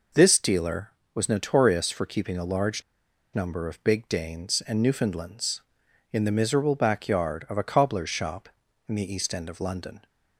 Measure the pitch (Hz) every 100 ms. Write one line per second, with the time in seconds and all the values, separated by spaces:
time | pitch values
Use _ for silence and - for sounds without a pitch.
0 | _ 139 185 - - 90 85 85 104 _
1 | _ - - 104 - 139 123 85 - -
2 | 101 - 95 90 87 92 104 110 _ _
3 | _ _ _ 110 90 85 82 - - 110
4 | - 90 80 80 92 - - 110 123 131
5 | 113 85 87 113 - - _ _ _ _
6 | _ 113 107 107 113 139 147 139 117 104
7 | - 95 82 78 - 104 - 143 139 101
8 | 80 - 82 90 - _ _ _ - 107
9 | 95 95 - 92 82 85 92 92 87 101
10 | _ _ _